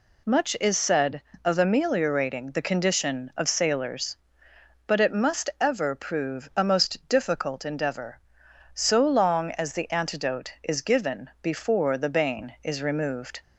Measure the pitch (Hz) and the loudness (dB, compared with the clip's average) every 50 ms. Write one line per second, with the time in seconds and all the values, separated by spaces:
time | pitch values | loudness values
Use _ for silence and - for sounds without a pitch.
0 | _ _ _ _ _ 214 233 311 339 - - - - 208 196 - - - 185 151 | _ _ _ _ _ 2 2 2 2 0 -4 0 0 0 0 0 2 4 4 4
1 | 143 143 135 147 _ _ - - - 175 170 175 180 185 208 269 330 349 269 180 | 4 2 -2 -6 _ _ -20 -4 -2 0 2 4 4 4 4 2 2 2 2 2
2 | 156 151 143 143 135 131 135 123 123 139 139 160 151 - 190 180 175 190 180 - | 2 2 2 0 0 -2 -4 -8 -10 -6 -6 -6 -2 0 0 2 2 2 0 0
3 | - 143 135 127 127 127 - - 165 - - - 180 160 147 135 127 120 123 135 | -2 -2 -4 -4 -8 -8 -6 -4 -2 -2 0 0 0 0 0 -2 -4 -6 -6 -8
4 | - - - _ _ _ _ _ - - - - - _ _ _ _ - 214 208 | -8 -8 -10 _ _ _ _ _ -20 -20 -20 -20 -20 _ _ _ _ 0 4 4
5 | 214 - - 208 226 294 339 - - - - _ 240 294 277 196 160 143 139 - | 4 4 4 2 2 2 0 -2 -6 -8 -2 _ 0 0 2 0 -2 -2 -2 -4
6 | - - 170 151 139 135 135 131 117 - - 196 190 196 190 185 - - - - | -6 -4 -2 -2 -2 -2 -4 -8 -10 -4 -2 0 2 4 4 2 2 0 -2 -12
7 | _ _ 247 262 - - 170 - - 143 135 - - 147 151 147 151 143 139 131 | _ _ 0 2 2 2 -4 -2 -2 -8 -8 -6 -6 -6 -4 -2 -2 -2 -2 -4
8 | 120 113 - _ _ _ _ _ - - - - - - - - - - 220 226 | -12 -12 -14 _ _ _ _ _ -20 -20 -20 -20 -20 -16 -8 -4 0 2 4 4
9 | 269 302 285 233 196 180 170 165 165 165 - - 165 147 - 180 160 - 165 170 | 4 4 4 4 4 4 4 2 0 -4 -4 -6 -6 -4 -4 -6 -4 -2 -2 -2
10 | 165 160 - 147 151 131 131 127 127 - - _ - - 156 139 - - 233 262 | -2 -4 -6 -4 -4 -2 -4 -4 -8 -12 -18 _ -6 -4 -4 -4 0 2 2 2
11 | 202 139 127 101 127 - _ _ - 170 156 - - - 226 202 151 139 135 131 | 2 -2 -4 -6 -10 -18 _ _ -4 -4 -4 -2 0 0 2 2 2 2 0 0
12 | 143 147 139 165 156 139 123 110 - 123 - _ - 156 151 135 139 147 147 151 | -2 0 2 2 0 0 -2 -6 -10 -14 -16 _ -6 -6 -6 -2 -2 -2 -2 0
13 | 156 143 131 123 123 - - - _ _ _ | -2 -2 -4 -6 -8 -12 -14 -16 _ _ _